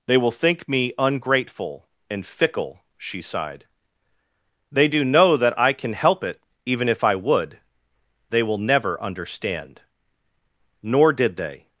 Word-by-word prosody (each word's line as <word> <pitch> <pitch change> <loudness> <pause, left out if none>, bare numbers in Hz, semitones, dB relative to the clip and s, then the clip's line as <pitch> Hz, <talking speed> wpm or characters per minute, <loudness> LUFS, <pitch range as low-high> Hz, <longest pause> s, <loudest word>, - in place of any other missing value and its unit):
"They 125 - +5
will 120 -2 +2
think 165 +8 0
me 130 -3 0
ungrateful 135 -1 -1 0.2
and 100 -3 -7
fickle," - - -3
she - - -9
sighed. - - -8 1.1
"They 145 +1 +5
do 150 -1 +1
know 160 +4 +6
that 120 -2 +1
I 135 - +4
can 125 -4 -7
help 100 - +2
it - - -6 0.3
even 125 -1 -1
if 115 - -1
I 100 - +4
would. 95 - -1 0.7
They 115 0 +2
will 110 -1 -2
never 135 +7 0
understand." 90 -3 -7 1.0
Nor 140 +8 +4
did 125 -8 0
they. - - -9
125 Hz, 140 wpm, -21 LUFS, 115-140 Hz, 1.1 s, know